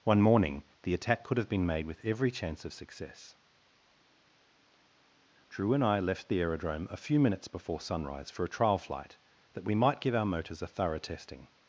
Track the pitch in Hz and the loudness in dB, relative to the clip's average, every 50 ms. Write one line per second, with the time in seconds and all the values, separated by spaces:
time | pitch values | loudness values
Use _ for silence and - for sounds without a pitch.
0 | _ 113 107 101 101 110 117 113 92 73 69 71 - _ _ _ - 90 87 87 | _ 6 6 8 8 8 8 6 6 2 -2 -6 -10 _ _ _ -2 -2 -2 -2
1 | - 120 117 - - - 127 120 107 - 110 98 90 85 80 80 78 78 80 - | 2 0 0 0 0 -2 -2 -2 0 0 0 0 0 0 0 -2 -4 -6 -10 -6
2 | - 110 110 117 135 123 123 - 101 82 80 - - 80 - - - - - - | -4 -4 -2 0 0 -2 -2 -2 -6 -6 -6 -8 -10 -12 -12 -12 -18 -18 -14 -14
3 | 80 67 - - - - - _ _ _ _ _ _ _ _ _ _ _ _ _ | -14 -14 -14 -20 -20 -20 -20 _ _ _ _ _ _ _ _ _ _ _ _ _
4 | _ _ _ _ _ _ _ _ _ _ _ _ _ _ _ _ _ _ _ _ | _ _ _ _ _ _ _ _ _ _ _ _ _ _ _ _ _ _ _ _
5 | _ _ _ _ _ _ _ _ _ _ - - 95 104 131 143 131 107 104 101 | _ _ _ _ _ _ _ _ _ _ -4 -2 0 2 2 4 4 4 4 2
6 | 92 90 95 - - - 104 90 87 82 80 76 90 82 78 78 90 - 98 - | 2 0 -2 -4 -2 -2 0 0 2 0 0 -2 -2 -4 -4 -4 -6 -8 -10 -12
7 | - - 151 147 143 117 98 92 - - - 90 - - 82 78 - - 92 82 | -4 0 2 4 4 4 2 0 -6 -12 -12 -10 -6 -6 -6 -6 -4 -4 -4 -4
8 | 76 69 71 69 71 - - - 90 82 - - 117 110 101 90 - - 71 67 | -4 -6 -8 -10 -12 -12 -6 -6 -6 -6 0 2 2 2 2 0 -2 -8 -10 -10
9 | 71 - - _ _ _ _ _ _ _ _ 98 90 101 107 104 120 139 143 - | -10 -14 -20 _ _ _ _ _ _ _ _ -8 -4 0 2 4 4 2 2 0
10 | - 131 120 113 107 101 90 82 80 - 82 82 87 82 - - 95 85 80 76 | -2 0 0 0 0 0 0 -2 -4 -6 -8 -10 -10 -8 -4 -2 -2 0 -2 -4
11 | - - 87 - - - - 65 73 - _ _ _ | -6 -8 -10 -12 -12 -16 -18 -18 -20 -20 _ _ _